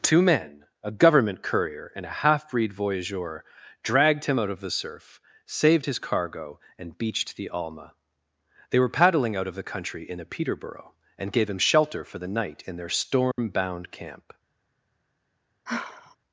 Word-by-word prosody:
Two 165 Hz, +3 st, +6 dB
men, 75 Hz, -, +2 dB, 0.2 s
a 105 Hz, -, -5 dB
government 110 Hz, -, +5 dB
courier -, -, -2 dB
and -, -, -8 dB
a -, -, -7 dB
half 150 Hz, 0 st, +4 dB
breed 115 Hz, -6 st, -1 dB
voyageur, 95 Hz, -5 st, -4 dB, 0.4 s
dragged 145 Hz, +5 st, +4 dB
him 135 Hz, -3 st, +2 dB
out 105 Hz, -4 st, 0 dB
of 100 Hz, -, -7 dB
the -, -, -7 dB
surf, -, -, -6 dB, 0.2 s
saved 155 Hz, -1 st, +3 dB
his 135 Hz, -4 st, -2 dB
cargo, 80 Hz, -4 st, -4 dB, 0.2 s
and 85 Hz, -3 st, -13 dB
beached 110 Hz, -1 st, -2 dB
the -, -, -8 dB
Alma. 80 Hz, -2 st, -8 dB, 0.8 s
They 125 Hz, -, +4 dB
were 125 Hz, -1 st, +4 dB
paddling 145 Hz, -, +4 dB
out 95 Hz, 0 st, -2 dB
of 95 Hz, -, -7 dB
the 95 Hz, -, -7 dB
country -, -, -8 dB
in 90 Hz, -1 st, -8 dB
a 85 Hz, -, -10 dB
Peterborough, -, -, -7 dB, 0.2 s
and 100 Hz, 0 st, -7 dB
gave 110 Hz, -3 st, +2 dB
him 95 Hz, -2 st, -5 dB
shelter 155 Hz, -, +4 dB
for -, -, -12 dB
the 90 Hz, -, -8 dB
night 100 Hz, -6 st, -4 dB
in 90 Hz, -2 st, -8 dB
their 85 Hz, -1 st, -9 dB
storm 125 Hz, +1 st, 0 dB
bound 90 Hz, -2 st, -4 dB
camp. -, -, -14 dB
105 Hz, 165 wpm, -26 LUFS, 90-140 Hz, 0.8 s, Two